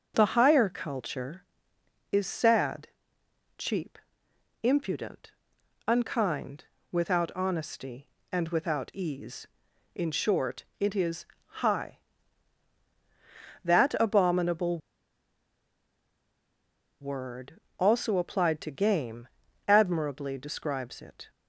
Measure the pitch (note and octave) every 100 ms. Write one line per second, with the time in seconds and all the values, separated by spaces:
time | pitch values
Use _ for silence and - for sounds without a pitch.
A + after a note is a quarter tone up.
0 | _ - G#3 A#3 C4 D#4 G3+ - D#3+ C#3
1 | - - B2+ F3 _ _ _ _ _ _
2 | _ G3+ F#3+ - A3+ A3 C#3+ - - _
3 | _ _ _ _ _ - - G3 - -
4 | _ _ _ _ _ _ A#3 C#4+ - D3+
5 | A2 - - _ _ _ _ _ - A#3+
6 | A#3 B3 G3+ C#3+ C3+ C#3+ _ _ _ F3
7 | E3+ F3 E3+ F#3 F#3+ E3+ - - C3+ B2
8 | - _ _ F3+ E3 E3 E3+ D3+ B2+ -
9 | F3 C3+ A2 - - _ _ _ _ -
10 | E3 - - F3 C3 - _ _ G3+ G3+
11 | E3+ E3+ - _ _ - A#3 F#3 - -
12 | _ _ _ _ _ _ _ _ _ _
13 | _ _ - - - - E3+ F3 C4+ -
14 | A3 G#3 F3+ F3+ E3+ E3+ F3 E3+ _ _
15 | _ _ _ _ _ _ _ _ _ _
16 | _ _ _ _ _ _ _ _ _ _
17 | C#3 C3+ B2+ B2 C3+ D#3+ _ - F#3+ A#3
18 | - F#3+ F3 - F3 D#3+ - C#3 G#3 F#3
19 | A#2+ A#2 A#2 _ _ _ - G#3 F#3 E3+
20 | D3+ C3+ C#3 C3+ C#3+ - D#3 C#3 B2 -
21 | - - - _